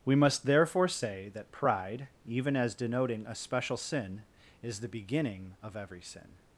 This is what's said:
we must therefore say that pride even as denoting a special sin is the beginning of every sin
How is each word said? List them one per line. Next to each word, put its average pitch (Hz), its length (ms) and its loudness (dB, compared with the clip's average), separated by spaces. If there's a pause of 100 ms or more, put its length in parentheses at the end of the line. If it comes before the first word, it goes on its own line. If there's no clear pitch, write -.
we 131 120 6
must 143 300 6
therefore 160 420 4
say 101 460 -4
that 104 180 -12
pride 113 580 0 (160)
even 131 300 0
as 120 200 2
denoting 117 520 0
a 113 80 -10
special 127 420 -2
sin 107 460 -6 (380)
is 117 200 -8
the 117 80 -8
beginning 101 720 -4
of 107 140 -14
every 95 260 -10
sin 87 380 -18 (180)